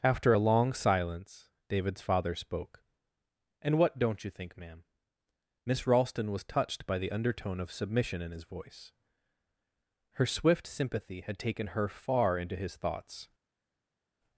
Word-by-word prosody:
After 130 -2 +6
a 110 - +8
long 115 +4 +5
silence, 90 -4 0 0.2
David's 100 -1 -2
father 90 -3 +1
spoke. - - -8 0.8
'And 150 +1 +2
what 165 -6 +4
don't 115 -4 +1
you 100 - -6
think, 90 -1 -12
ma'am?' 85 -1 -16 0.8
Miss 130 +1 -1
Ralston 120 -3 +3
was 100 -2 -5
touched - - -2
by 95 -1 0
the 95 - -3
undertone 105 -3 -2
of 90 -1 -6
submission 105 -3 -1
in 85 -1 -7
his 85 0 -12
voice. - - -14 1.2
Her 130 - +1
swift 165 +7 +3
sympathy 110 -9 -4
had 105 0 -7
taken 110 +1 -4
her 105 +3 -1
far 120 -5 +1
into 90 +2 -5
his 95 -1 -6
thoughts. - - -6
105 Hz, 145 wpm, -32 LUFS, 90-120 Hz, 1.2 s, a